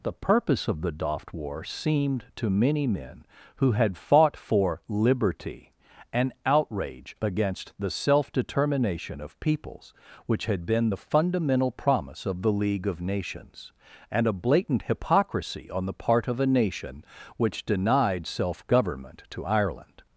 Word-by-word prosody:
The - - -3
purpose - - +2
of 75 - -1
the 85 - -1
doft 75 0 -5
war 75 -3 -7
seemed 140 -5 -1
to 115 - -1
many 135 +9 +2
men 80 - -5 0.3
who 135 -3 +3
had 105 -4 +1
fought 150 - +6
for 95 -6 0
"liberty" 110 -2 0 0.4
an 125 +1 0
outrage 110 - 0
against 105 -2 -2
the 100 -2 -3
"self 145 0 +2
determination 130 - -1
of 75 +1 -13
peoples" 155 -1 -4 0.3
which 115 -1 -1
had 95 -6 -1
been 115 +3 +2
the 105 -3 0
fundamental 150 - +1
promise 135 -1 -1
of 95 -2 -3
the 110 - +3
League 100 -1 -1
of 90 -4 -2
Nations, 95 +1 -6 0.4
and 115 +1 +1
a - - +2
blatant 125 - +2
hypocrisy - - 0
on 95 +1 -4
the 95 - -4
part 115 +2 +1
of 125 0 -2
a 135 - +2
nation 120 -8 0 0.3
which - - -1
denied 100 -3 +2
self - - -4
government 65 -1 0
to - - -8
Ireland. 105 -1 -2
110 Hz, 150 wpm, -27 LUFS, 95-130 Hz, 0.4 s, fought